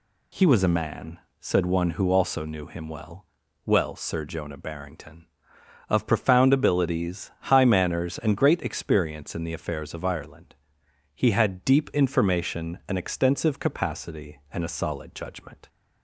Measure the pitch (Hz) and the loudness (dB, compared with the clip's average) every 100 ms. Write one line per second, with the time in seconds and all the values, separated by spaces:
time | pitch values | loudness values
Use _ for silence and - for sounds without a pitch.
0 | _ _ _ - 185 113 90 85 78 76 | _ _ _ 2 4 6 4 2 -2 -8
1 | 80 82 _ _ - 104 90 92 87 80 | -12 -14 _ _ 0 0 2 2 0 0
2 | 90 92 90 - 78 78 80 90 80 80 | 2 2 2 -4 -6 -8 -10 -10 -10 -10
3 | 80 85 _ _ _ _ - 104 73 80 | -12 -16 _ _ _ _ 2 2 2 -8
4 | - 82 76 82 73 73 78 76 71 78 | -6 -6 -6 -8 -8 -10 -10 -10 -12 -16
5 | - 80 - _ _ _ _ - _ 107 | -18 -18 -20 _ _ _ _ -20 _ -2
6 | - 117 - 127 131 135 107 90 85 85 | 2 0 4 6 6 4 4 2 0 0
7 | 85 92 - _ - 135 127 98 90 85 | -4 -6 -14 _ 4 6 6 6 4 0
8 | 87 - 107 101 139 170 - - - 107 | -2 -2 0 2 2 2 -2 -8 0 2
9 | 80 78 73 85 82 80 - 80 76 80 | 2 -6 -8 -6 -4 -4 -4 -4 -6 -4
10 | 92 85 73 78 87 _ _ _ _ _ | -2 -4 -6 -18 -20 _ _ _ _ _
11 | _ _ 127 104 107 92 - 139 160 147 | _ _ 0 2 0 -2 2 2 2 0
12 | 131 - 101 90 82 85 82 87 - 92 | 2 2 2 2 -2 -6 -6 -8 -4 -6
13 | - - 131 139 160 139 123 - 82 78 | -4 0 0 2 -2 -2 -6 -2 -4 -4
14 | - 78 76 - _ - 82 - 82 69 | -10 -10 -12 -16 _ -4 -4 -2 -4 -4
15 | 71 - - - - - - _ _ _ | -10 -10 -12 -12 -20 -20 -20 _ _ _